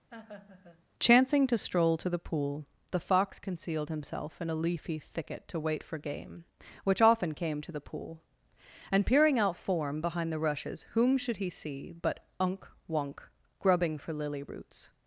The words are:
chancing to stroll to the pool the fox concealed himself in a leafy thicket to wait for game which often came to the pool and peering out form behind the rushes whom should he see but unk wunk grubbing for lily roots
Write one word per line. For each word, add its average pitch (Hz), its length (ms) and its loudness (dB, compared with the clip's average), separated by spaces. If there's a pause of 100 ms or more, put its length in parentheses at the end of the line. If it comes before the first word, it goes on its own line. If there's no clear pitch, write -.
(1000)
chancing 262 460 6
to 240 120 2
stroll 165 400 2
to - 120 -4
the 170 80 -2
pool 147 480 -2 (240)
the 175 100 0
fox 190 380 2
concealed 160 500 -4
himself 151 540 -6
in 165 80 -4
a 160 60 0
leafy 165 420 -2
thicket - 500 -8
to 165 120 -6
wait 156 240 -2
for - 120 -8
game 151 480 -8 (400)
which 190 160 2
often 220 360 4
came 151 260 -2
to - 80 -12
the 151 100 -6
pool 160 400 -10 (680)
and 196 160 2
peering 285 320 4
out 202 180 2
form 156 460 -2
behind 165 300 -2
the 156 80 -2
rushes 147 540 -2
whom 254 220 4
should 247 200 -2
he 185 140 -4
see 143 520 -8
but - 240 -2 (140)
unk 185 280 -2 (200)
wunk 147 340 -2 (380)
grubbing 170 360 2
for 156 160 -8
lily 147 300 -4
roots - 480 -12 (160)